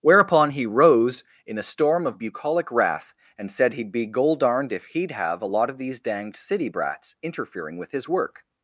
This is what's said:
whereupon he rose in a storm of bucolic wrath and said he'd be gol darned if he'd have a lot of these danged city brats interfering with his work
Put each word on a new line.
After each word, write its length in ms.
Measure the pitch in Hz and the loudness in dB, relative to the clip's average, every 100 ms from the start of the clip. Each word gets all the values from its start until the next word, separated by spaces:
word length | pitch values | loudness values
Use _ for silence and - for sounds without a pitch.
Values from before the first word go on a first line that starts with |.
whereupon 500 | 147 196 190 160 147 | 8 6 6 4 4
he 140 | 139 | 0
rose 580 | 117 110 160 120 120 123 _ _ | -2 6 6 8 4 -2 _ _
in 120 | - 107 | -10 -8
a 60 | |
storm 420 | - - 151 170 | -8 0 0 2
of 160 | 156 92 | -2 -6
bucolic 520 | 113 - 151 170 165 | -10 -6 -2 -2 0
wrath 440 | 117 92 78 - _ _ - | 2 2 0 -8 _ _ -12
and 140 | 101 | -10
said 220 | - 127 | 0 0
he'd 200 | 117 107 | 0 -6
be 140 | 117 110 | -4 -2
gol 280 | 120 147 151 | 0 0 2
darned 360 | 131 123 139 | 2 0 -2
if 140 | 98 - | -6 -6
he'd 240 | 160 180 | -6 -6
have 320 | 117 82 90 | -4 -4 -4
a 40 | |
lot 240 | 101 107 120 | -2 0 -2
of 80 | 131 | -4
these 220 | 131 127 | -10 -8
danged 380 | 117 101 107 - | -6 -6 -8 -12
city 320 | - 196 135 | -6 -4 -4
brats 480 | - 73 73 - - | -4 -6 -6 -16 -12
interfering 540 | 165 165 113 92 78 85 | -10 -10 -10 -10 -10 -10
with 140 | 87 | -8
his 160 | 135 127 | -8 -4
work 380 | 180 - - _ _ | -4 -4 -10 _ _